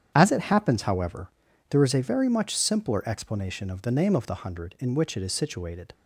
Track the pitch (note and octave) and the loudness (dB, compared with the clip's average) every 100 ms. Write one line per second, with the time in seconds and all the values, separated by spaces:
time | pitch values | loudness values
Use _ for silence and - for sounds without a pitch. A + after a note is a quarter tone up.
0 | _ C#3 F#3+ B3 - G#3 G#3 A2+ - F#2 | _ 6 6 6 2 2 2 0 0 0
1 | F2 - - _ _ _ _ C#3+ C#3 C3+ | -2 -6 -14 _ _ _ _ 4 4 2
2 | C3 C4 C4 A#3 - - - G#3+ G#3 G2+ | 0 0 2 0 -2 -2 0 0 0 -2
3 | - A2 - G#2 F#2+ - F#2+ F#2 A#2+ B2+ | -2 -6 -4 -4 -4 -6 -8 -6 -2 0
4 | G3 E3+ - G2 F#2+ F2 E2+ - B2+ C3+ | 2 0 0 -8 -8 -8 -10 -6 -2 -2
5 | D#3 - F#2+ - D3+ - E2+ E2+ F2+ - | -2 -4 -4 -4 -4 -6 -8 -10 -16 -20